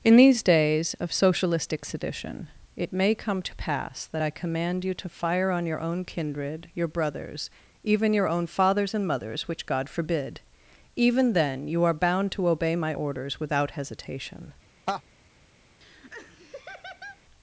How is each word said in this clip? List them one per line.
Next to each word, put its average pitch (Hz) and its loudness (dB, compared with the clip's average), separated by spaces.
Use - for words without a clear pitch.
IN 226 10
THESE 254 10
DAYS 156 4
OF 170 -4
SOCIALISTIC 175 2
SEDITION - -8
IT - -4
MAY 190 2
COME 196 -4
TO - -10
PASS - -6
THAT 156 -2
I 156 0
COMMAND 175 -2
YOU 185 -2
TO 180 -8
FIRE 185 0
ON 175 0
YOUR 160 -4
OWN 170 -4
KINDRED, 151 -6
YOUR 170 -2
BROTHERS, 151 -6
EVEN 214 2
YOUR 196 2
OWN 170 0
FATHERS 196 2
AND 208 -2
MOTHERS 123 -4
WHICH - -6
GOD 135 -2
FORBID! 151 -4
even 240 4
then 143 0
you 170 2
are 165 4
bound 180 2
to 180 0
obey 165 0
my 160 -2
orders 139 -6
without 147 0
hesitation." - -10